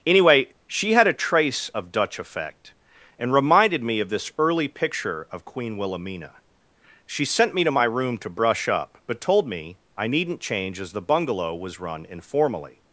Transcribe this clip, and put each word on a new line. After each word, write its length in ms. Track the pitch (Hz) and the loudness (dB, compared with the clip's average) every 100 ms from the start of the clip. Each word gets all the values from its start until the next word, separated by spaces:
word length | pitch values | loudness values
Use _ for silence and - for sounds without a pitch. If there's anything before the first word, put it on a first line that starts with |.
Anyway, 420 | - 196 170 143 127 _ | 4 6 8 6 4 _
she 280 | _ - 202 | _ -4 2
had 140 | 226 202 | 6 4
a 60 | |
trace 560 | - - 165 151 - - | 2 2 2 2 -2 -6
of 220 | 110 87 | -8 -4
Dutch 260 | 107 98 - | -2 -2 -4
effect 560 | 82 - 76 _ - _ _ - - - | -10 -8 -10 _ -20 _ _ -20 -20 -8
and 140 | 123 | 2
reminded 500 | 135 139 180 214 160 | 4 6 6 6 0
me 160 | 117 110 | -2 -2
of 100 | 98 | -2
this 220 | 104 - - | -4 -4 -2
early 300 | 156 165 147 | 0 0 -4
picture 600 | - 160 - 104 80 80 | -4 -4 -4 -6 -6 -10
of 140 | 90 | -14
Queen 320 | - 131 117 104 | -12 -10 -8 -6
Wilhelmina. 600 | 98 90 92 92 73 - _ _ _ _ _ _ | -6 -6 -8 -12 -14 -20 _ _ _ _ _ _
She 200 | - - | -12 -6
sent 280 | 143 - 233 | -2 2 2
me 100 | 185 | 2
to 80 | 160 | 0
my 160 | 135 | 2
room 320 | 120 120 131 117 | 2 0 -2 -4
to 100 | 101 | -8
brush 400 | 90 113 104 - | 0 0 2 0
up 280 | 92 71 _ - | -2 -2 _ -8
but 120 | 117 | -6
told 280 | - 202 165 | 2 2 2
me 300 | 87 78 92 _ - | -8 -10 -16 _ -6
I 100 | 110 | -2
needn't 320 | 147 175 165 | -2 -2 -6
change 400 | - 107 95 92 | -4 -4 -4 -8
as 140 | 90 | -8
the 80 | 101 | -8
bungalow 520 | 90 156 151 98 85 | 0 0 0 -2 -4
was 240 | 85 92 87 | -6 -10 -8
run 260 | 87 80 | -8 -8
informally. 760 | 82 90 - 139 151 87 71 - _ | -10 -16 -6 0 0 -2 -10 -18 _